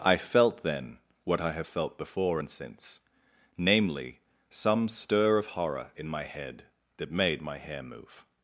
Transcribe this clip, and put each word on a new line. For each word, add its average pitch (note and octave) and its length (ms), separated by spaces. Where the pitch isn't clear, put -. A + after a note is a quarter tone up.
I F#2 140
felt - 460
then C2 340
what E2+ 140
I E2 120
have D#2 160
felt - 340
before E2+ 400
and - 140
since, - 500
namely, F2 640
some A2 380
stir G#2+ 500
of G#2 80
horror D2+ 400
in D2+ 100
my D2+ 180
head C#2 400
that D#2 120
made E2 300
my D2 180
hair C#2+ 240
move. A#1+ 440